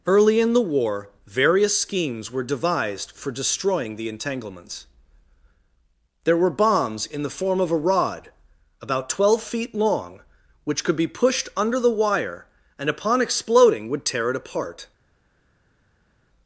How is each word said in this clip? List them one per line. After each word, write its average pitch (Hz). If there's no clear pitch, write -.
Early 214
in 226
the 240
war, 120
various 165
schemes 120
were 131
devised 123
for -
destroying 127
the 110
entanglements. 110
There 170
were 180
bombs 151
in 147
the 147
form 190
of 175
a 165
rod 151
about 131
twelve 214
feet 233
long, 139
which 147
could 170
be 165
pushed -
under 226
the 240
wire 190
and 143
upon 220
exploding 220
would 143
tear 120
it 127
apart. 110